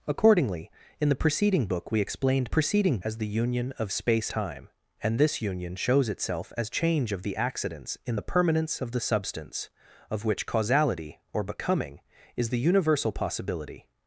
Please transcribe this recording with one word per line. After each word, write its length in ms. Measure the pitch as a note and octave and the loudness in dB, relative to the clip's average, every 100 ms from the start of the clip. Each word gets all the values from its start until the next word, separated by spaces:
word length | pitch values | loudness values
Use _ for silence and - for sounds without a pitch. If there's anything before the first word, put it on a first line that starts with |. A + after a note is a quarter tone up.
| - | -4
Accordingly, 640 | - A3 F#3+ B2 F2 D#2+ - - _ | 4 6 6 4 -2 -8 -18 -20 _
in 100 | D3 | 2
the 60 | |
preceding 520 | C#3 D#3 - G#3 F#3 G2 | 4 2 4 2 4 2
book 240 | F2+ - | -2 0
we 100 | A2 | 0
explained 500 | G2+ - C3 C3+ B2+ | 0 0 2 2 2
preceding 520 | - D3 G#3 F#3 G#2+ | 0 2 2 4 2
as 140 | A2+ A2+ | -2 -4
the 100 | G#2+ | -2
union 460 | G#2+ A#2+ B2 B2 - | 0 0 0 -2 -4
of 120 | G#2 | -4
space 400 | - - A2+ - | -2 2 0 0
time, 380 | A2+ F#2+ C#2+ C2+ _ _ _ | -4 -4 -6 -16 _ _ _
and 160 | A2+ A#2 | -2 2
this 240 | D3+ - | 2 2
union 360 | G#2 F#2 F2 F2+ | -2 -2 -6 -4
shows 320 | - C3+ A#2 | 2 2 2
itself 420 | - - E2+ - - | -2 -4 -4 -4 -6
as 120 | A2+ | -6
change 440 | - E3 D#3+ A#2 | -2 0 0 0
of 100 | F#2+ | -2
the 140 | G2 G2 | -4 -2
accidents 600 | B2 - F#2+ D#2 C2 - | -4 -2 -6 -6 -10 -10
in 120 | - | -4
the 80 | A2+ | -4
permanence 580 | - F3+ F3 D#3+ D#3+ - | 0 0 2 2 -2 -4
of 120 | A#2+ | -4
the 80 | A#2+ | -2
substance, 680 | - A2 G2 - D2+ - - _ - - - | 0 -2 -2 -10 -10 -12 -12 _ -20 -20 -6
of 160 | G#2+ | -2
which 220 | A2 G2+ - | 0 -2 0
causality 720 | A#2 G#2+ C#3 D3 E2+ D#2 - _ | 0 2 2 2 0 -8 -14 _
or 100 | A2 | -4
becoming 580 | F#2+ - - F3+ D2+ C#2 _ _ - - | -4 -4 -2 -2 -2 -10 _ _ -10 -4
is 120 | A2+ | -2
the 100 | A#2+ | 0
universal 540 | C3+ G3 D#3 D3+ A2+ | 2 2 2 0 0
possibility. 760 | - F#2 - G2 E2+ D2 C#2+ _ _ | -2 -4 -4 -4 -4 -6 -12 _ _